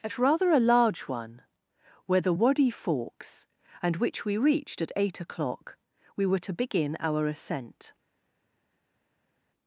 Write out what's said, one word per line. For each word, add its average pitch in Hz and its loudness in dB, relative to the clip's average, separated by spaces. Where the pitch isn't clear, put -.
At 214 -6
rather 311 2
a 311 6
large 233 4
one, 117 -8
where 180 4
the 175 2
wadi 247 4
forks, - -6
and 170 0
which - -2
we 208 -2
reached 254 0
at 165 -4
eight 202 -2
o'clock, - -6
we 196 0
were 185 2
to 180 -6
begin 165 -2
our 151 0
ascent. 147 -8